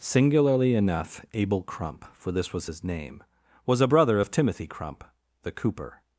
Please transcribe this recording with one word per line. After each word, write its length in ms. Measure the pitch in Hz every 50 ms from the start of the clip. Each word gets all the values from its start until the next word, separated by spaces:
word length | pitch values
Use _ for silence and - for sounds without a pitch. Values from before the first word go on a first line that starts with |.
| -
Singularly 680 | - - 131 131 143 143 151 143 139 135 131 127 127 120
enough 500 | 107 101 95 85 82 80 - - - - _
Abel 300 | - 110 104 98 101 92
Crump, 440 | 90 - - - 90 78 76 - - - _
for 160 | _ - 95
this 200 | 87 92 87 -
was 180 | - 87 -
his 180 | - 80 80 -
name, 360 | 90 87 82 76 64 - 73 - _ _ _ _ _ _ _ _
was 140 | - 127 120
a 60 | 135
brother 340 | 123 147 160 160 120 107 104
of 100 | 101 -
Timothy 380 | - - 151 113 - - 87
Crump, 380 | - - - 82 76 71 _ - _ _ _ _ _ _ _ _
the 100 | 87 -
cooper. 500 | - - 113 - - 76 - - _ _ _ _